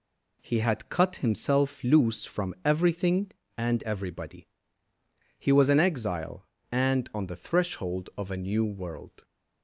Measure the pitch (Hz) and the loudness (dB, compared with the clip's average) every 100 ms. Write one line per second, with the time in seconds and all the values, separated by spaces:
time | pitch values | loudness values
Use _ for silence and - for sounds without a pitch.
0 | _ _ _ _ - 117 113 107 - - | _ _ _ _ -2 0 0 -2 -4 0
1 | 143 - 120 104 - 139 139 - 123 151 | 0 2 0 0 2 2 0 -2 4 4
2 | 117 - - - 95 - 147 156 175 170 | 4 0 -4 -4 -4 -2 -2 2 0 2
3 | 175 185 202 _ _ - 120 120 110 101 | 0 0 -2 _ _ -4 0 0 0 -4
4 | 98 85 82 87 - _ _ _ _ _ | -4 -6 -12 -12 -20 _ _ _ _ _
5 | _ _ _ _ - 139 135 143 185 147 | _ _ _ _ 4 4 6 4 2 0
6 | 107 85 82 85 _ _ _ 123 131 131 | -4 -4 -6 -10 _ _ _ -2 0 0
7 | 123 107 92 90 - 175 175 - 92 92 | -2 -6 -6 -8 -2 -2 0 -4 -4 -4
8 | 92 - 95 92 92 107 110 101 90 76 | -6 -10 -6 -4 -2 0 -2 -4 -8 -8
9 | 78 - _ _ _ _ | -14 -20 _ _ _ _